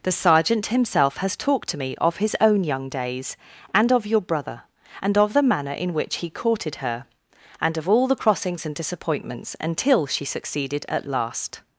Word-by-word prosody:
The 185 - 0
Sergeant 180 +5 +4
himself 215 - +2
has 195 0 -2
talked 280 -2 -1
to 170 - -2
me 130 -2 -4
of 170 0 +1
his 215 +2 0
own 210 -3 +5
young 135 -4 -3
days, 130 0 -5 0.4
and 220 +5 +5
of 245 -4 +3
your 220 0 +3
brother, 155 -9 -4 0.4
and 200 +1 +2
of 210 0 +4
the 285 - +5
manner 145 - +1
in 180 +5 -3
which 155 - -2
he 170 - -5
courted 215 -5 -2
her, 120 -1 -5 0.5
and 165 0 +1
of 160 +2 -5
all 240 +6 +5
the 270 - +3
crossings 185 -7 0
and 155 -1 -5
disappointments, 155 -5 -5
until 165 - +2
she 140 - -2
succeeded 145 0 -4
at - - -3
last." 130 -4 -3
170 Hz, 190 wpm, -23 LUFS, 140-215 Hz, 0.5 s, own